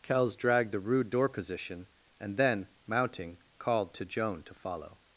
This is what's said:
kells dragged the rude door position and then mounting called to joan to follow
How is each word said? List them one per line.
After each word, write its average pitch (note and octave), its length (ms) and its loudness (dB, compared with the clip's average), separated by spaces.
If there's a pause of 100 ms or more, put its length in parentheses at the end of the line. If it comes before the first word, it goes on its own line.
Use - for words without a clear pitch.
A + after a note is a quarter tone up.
kells B2+ 340 2
dragged A#2+ 360 4
the G#2 80 -2
rude A2+ 320 0
door B2+ 180 2
position F2+ 600 -8 (320)
and G2+ 160 -6
then A2+ 320 4 (180)
mounting G#2+ 520 -2 (200)
called A2 380 0
to G2 120 -6
joan G2 380 -4
to - 100 -18
follow E2+ 440 -10 (200)